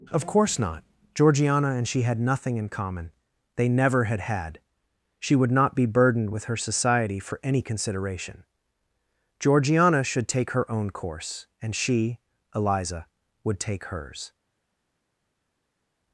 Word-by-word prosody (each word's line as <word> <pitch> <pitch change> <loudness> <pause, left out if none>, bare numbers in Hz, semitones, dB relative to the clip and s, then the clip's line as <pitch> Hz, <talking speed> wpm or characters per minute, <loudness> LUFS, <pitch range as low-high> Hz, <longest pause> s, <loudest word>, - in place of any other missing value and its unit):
"Of 165 -4 -1
course 210 0 +3
not. 90 - -4 0.3
Georgiana 145 -2 +4
and 120 -3 -2
she 130 - 0
had 120 -1 0
nothing 130 0 -1
in 105 -1 -5
common: 90 -6 -7 0.4
they 120 0 +1
never 130 0 +3
had 110 -2 -3
had. 95 -6 -6 0.6
She 145 - +2
would 130 -2 +3
not 135 +2 +4
be 130 - +3
burdened 120 -2 +3
with 105 0 -7
her 115 - -3
society 110 -1 +1
for 95 - -9
any 135 -2 +1
consideration. 100 -5 -6 1.0
Georgiana 150 +2 +5
should 125 -2 -2
take 125 -1 -1
her 125 -1 -1
own 105 -3 -3
course; 85 -3 -9
and 110 -2 -6
she, 115 -1 0 0.4
Eliza, 95 -5 -2 0.4
would 110 -3 -3
take 100 -4 -5
hers." - - -10
115 Hz, 140 wpm, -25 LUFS, 105-130 Hz, 1.0 s, Georgiana